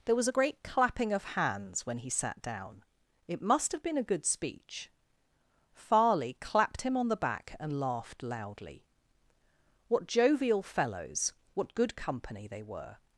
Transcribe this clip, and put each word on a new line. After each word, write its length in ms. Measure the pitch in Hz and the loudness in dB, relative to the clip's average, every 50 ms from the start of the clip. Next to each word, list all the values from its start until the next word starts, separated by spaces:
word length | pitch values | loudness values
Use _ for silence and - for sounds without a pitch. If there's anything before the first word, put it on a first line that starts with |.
| _ | _
There 100 | - 233 | 4 2
was 120 | 247 233 | 4 4
a 60 | 247 | 2
great 320 | 247 262 240 302 - _ - | 4 4 2 2 0 _ -14
clapping 480 | - - 262 254 240 - - 240 214 | -2 4 4 4 4 4 0 0 2
of 240 | 208 196 - - - | 0 -2 -2 -2 -2
hands 500 | 190 165 131 98 98 101 95 90 - - | 0 0 2 0 -2 -8 -8 -8 -8 -6
when 140 | - 120 120 | -4 -6 -6
he 100 | 120 127 | -4 -4
sat 320 | - - - 117 - - | -2 -2 -2 -2 -4 -6
down. 420 | - 120 113 98 95 101 110 98 _ _ _ _ _ _ _ _ _ | -8 -8 -8 -8 -10 -12 -14 -18 _ _ _ _ _ _ _ _ _
It 140 | - 175 - | -6 -6 -4
must 320 | - 202 254 302 - - - | 2 2 2 2 2 -2 -4
have 100 | 311 - | -4 -4
been 140 | 339 311 | -2 -2
a 140 | 285 226 - | -2 0 0
good 140 | 202 156 - | -2 0 0
speech. 640 | - - - 170 135 - - _ - - - - - _ _ _ _ _ _ _ _ _ _ _ _ _ _ _ _ _ | -2 -2 -2 -4 -6 -6 -10 _ -14 -12 -12 -12 -14 _ _ _ _ _ _ _ _ _ _ _ _ _ _ _ _ _
Farley 640 | - - - 220 220 226 233 208 160 123 123 131 _ | -20 0 4 6 6 8 6 4 2 0 -4 -6 _
clapped 440 | - - - - 214 - - - - | -12 0 2 2 2 2 -2 -4 -2
him 120 | 262 262 | -2 0
on 140 | 262 247 233 | 0 2 0
the 80 | 220 | 0
back 380 | - - 127 107 87 _ - - - | 0 0 -2 -2 -4 _ -14 -12 -8
and 220 | 156 151 147 139 | -6 -4 -2 -2
laughed 420 | 139 131 123 117 113 - - - 135 | -2 -2 -2 -4 -6 -10 -14 -10 -8
loudly. 600 | 120 120 113 104 101 104 - 101 78 69 67 _ _ _ _ _ _ _ _ _ _ _ _ _ _ _ _ _ _ _ _ _ _ | -6 -6 -6 -6 -8 -10 -12 -14 -14 -14 -16 _ _ _ _ _ _ _ _ _ _ _ _ _ _ _ _ _ _ _ _ _ _
What 180 | 160 - 170 | 0 0 0
jovial 560 | - - 233 233 269 302 254 269 240 220 196 196 | 2 4 6 6 8 6 6 4 4 2 2 0
fellows! 680 | - - - 147 120 98 90 82 - 78 - - - - _ _ _ _ | -2 0 0 0 0 -2 -6 -8 -8 -4 -4 -4 -4 -4 _ _ _ _
What 220 | 196 - - _ | -4 -4 -2 _
good 220 | - 240 220 - | 2 2 2 0
company 500 | - - - 139 120 - - 117 101 107 | -6 -4 -4 -4 -4 -6 -10 -10 -10 -10
they 160 | 104 101 107 107 | -10 -10 -10 -10
were! 360 | 104 101 82 - - - - _ _ _ | -8 -8 -10 -10 -10 -14 -20 _ _ _